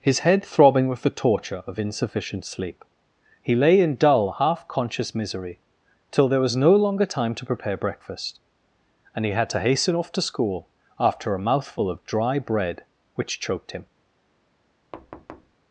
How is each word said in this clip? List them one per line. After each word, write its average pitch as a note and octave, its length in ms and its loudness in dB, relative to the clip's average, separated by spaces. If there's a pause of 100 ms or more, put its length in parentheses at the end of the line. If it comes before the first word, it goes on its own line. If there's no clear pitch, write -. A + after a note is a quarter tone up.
His C3+ 180 0
head G3 240 2
throbbing C3 440 6
with B2+ 160 -6
the C#3+ 80 2
torture G2 560 -2
of - 100 -10
insufficient G#2+ 680 -6
sleep, - 400 -10 (600)
he A#2+ 120 2
lay D#3 240 4
in D#3+ 160 2
dull A#2+ 440 4
half D#3 280 0
conscious A#2+ 460 -4
misery F#2+ 480 -6 (480)
till C#3 180 4
there C3 140 2
was B2 160 0
no D3 180 6
longer G3+ 300 2
time A#2 300 -4
to B2 100 -12
prepare G#2 320 -4
breakfast, - 640 -8 (760)
and A2 100 -2
he G#2 60 -2
had A2 200 -2
to F#2+ 100 -2
hasten C3+ 340 0
off E3+ 180 -4
to G3 80 -4
school F#2+ 480 -4 (300)
after A2 360 0
a F#2 40 -6
mouthful A2 500 -2
of E2+ 160 -8
dry A#2+ 340 -2
bread G2 440 -4 (300)
which - 260 -6
choked - 340 -6
him. - 120 -12 (1900)